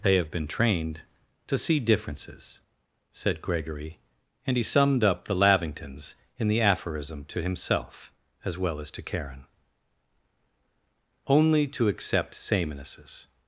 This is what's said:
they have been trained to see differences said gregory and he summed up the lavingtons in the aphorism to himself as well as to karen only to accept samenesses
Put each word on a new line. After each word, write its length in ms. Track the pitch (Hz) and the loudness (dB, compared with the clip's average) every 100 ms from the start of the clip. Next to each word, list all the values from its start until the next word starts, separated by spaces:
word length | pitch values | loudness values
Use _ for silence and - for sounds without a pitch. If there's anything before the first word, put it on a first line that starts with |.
they 140 | 101 | 4
have 160 | 95 80 | 2 2
been 160 | 87 76 | -4 -4
trained 540 | - 113 90 80 78 - _ _ _ - | 0 2 2 -2 -8 -14 _ _ _ -4
to 100 | 131 | -4
see 220 | - 151 | 0 0
differences 800 | 113 101 - 69 - - - - _ _ _ _ _ | 4 2 0 -10 -12 -14 -16 -18 _ _ _ _ _
said 300 | - 104 87 | -2 -2 -2
gregory 580 | - 85 78 73 78 - _ _ _ _ | -2 -2 -2 -8 -10 -12 _ _ _ _
and 120 | - 123 | -2 0
he 60 | |
summed 400 | 113 143 139 131 | 2 2 4 4
up 220 | 107 90 - | 2 2 -2
the 80 | |
lavingtons 800 | 92 98 98 82 73 71 67 - - _ - | 4 6 6 2 -6 -10 -12 -14 -16 _ -4
in 100 | 107 | 0
the 140 | 110 | 2
aphorism 640 | 107 90 85 78 73 76 | 2 2 -2 -6 -8 -10
to 160 | 71 90 | -6 -4
himself 720 | 87 90 - 98 - - - _ _ _ | -2 -4 0 0 0 -18 -20 _ _ _
as 140 | 98 87 | -6 -2
well 200 | 90 78 | -2 -2
as 120 | 76 | -8
to 100 | - | -10
karen 420 | - 92 71 69 - _ _ _ _ _ _ _ _ _ _ _ _ _ _ _ _ _ - | -6 -6 -6 -12 -18 _ _ _ _ _ _ _ _ _ _ _ _ _ _ _ _ _ 2
only 400 | 143 160 156 147 | 4 6 4 0
to 200 | - 107 | 2 0
accept 460 | 95 - 92 - | 2 0 0 0
samenesses 920 | - - 98 82 71 69 - - - - _ | -8 0 0 0 -6 -10 -14 -14 -16 -16 _